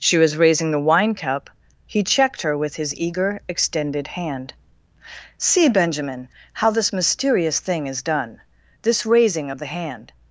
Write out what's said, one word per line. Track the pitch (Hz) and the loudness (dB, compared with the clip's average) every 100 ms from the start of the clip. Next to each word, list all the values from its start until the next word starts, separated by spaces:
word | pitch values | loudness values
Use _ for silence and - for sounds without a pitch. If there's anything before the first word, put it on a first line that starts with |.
She | - 170 | 2 4
was | 160 | 4
raising | 151 165 156 160 | 6 4 4 0
the | 147 | 0
wine | 147 165 214 | 4 4 2
cup; | 214 143 139 - _ _ _ _ | -2 -4 -6 -8 _ _ _ _
he | 214 | -4
checked | 190 - 269 - | 0 2 2 0
her | 160 147 | -2 0
with | 151 - | -2 -4
his | 151 | -6
eager, | - 170 175 190 208 - | -4 -4 -2 -2 -2 -8
extended | 170 - 160 147 143 139 | -4 -2 -2 -2 -4 -6
hand. | - 170 135 131 - _ _ _ _ - - - _ | -6 -6 -6 -8 -16 _ _ _ _ -20 -20 -20 _
"See, | - 359 311 | -2 4 4
Benjamin, | 208 170 151 143 127 127 - - | 4 2 -2 -4 -8 -12 -18 -18
how | - 226 | 0 0
this | 214 208 | 2 -2
mysterious | 190 170 - 277 220 165 - | -2 -2 0 0 2 2 -2
thing | - 170 139 | -2 -2 -4
is | 131 | -6
done, | - 151 113 110 _ _ _ _ | -2 -2 -2 -12 _ _ _ _
this | 220 233 | -2 -2
raising | 220 233 226 160 143 | 2 4 4 0 -6
of | 135 | -8
the | |
hand. | 143 170 165 117 123 _ _ | -8 -8 -8 -10 -16 _ _